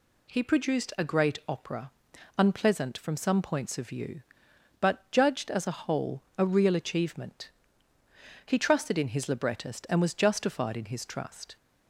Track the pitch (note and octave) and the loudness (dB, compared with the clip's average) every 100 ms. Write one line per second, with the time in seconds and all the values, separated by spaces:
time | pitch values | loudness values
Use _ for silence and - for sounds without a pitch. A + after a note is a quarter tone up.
0 | _ _ _ B3 A#3+ D4+ C4 C4 - - | _ _ _ -4 2 0 2 -2 -2 -4
1 | D#3 D#3+ D3+ - - C#3 - A#2+ C3 _ | 0 2 2 0 -8 -8 -6 -10 -10 _
2 | _ - - - G3 - A3 G3+ C3 - | _ -20 -6 2 2 4 2 2 -4 -6
3 | - D3+ - F#3+ - D3 A#2 - A#2+ B2+ | -6 -2 2 0 2 -4 -4 -8 -8 -8
4 | A#2 - _ _ _ _ _ _ F#3+ - | -8 -10 _ _ _ _ _ _ 0 0
5 | _ - C#4 C4+ - F#3+ - - - D3+ | _ 4 4 2 -4 -2 -2 -6 -2 0
6 | C3 C3+ _ - F#3+ G3 G3 F3 - E3+ | 0 -6 _ -2 2 4 4 2 0 -2
7 | E3+ - B2 _ - _ _ _ _ _ | -2 -4 -14 _ -20 _ _ _ _ _
8 | _ _ - - - C4 - D4+ - E3+ | _ _ -20 -20 -2 -2 4 2 4 0
9 | C3+ B2+ C3 B2+ B2+ A2+ - - - F3 | 0 -2 -4 -2 -2 -4 -10 -12 0 2
10 | E3+ - G3+ G#3+ G3+ - A2+ A2+ G#2+ A#2+ | 2 2 2 2 -6 -4 -4 -4 -6 -8
11 | - C3+ C3+ - - - _ _ | -8 -8 -10 -14 -20 -20 _ _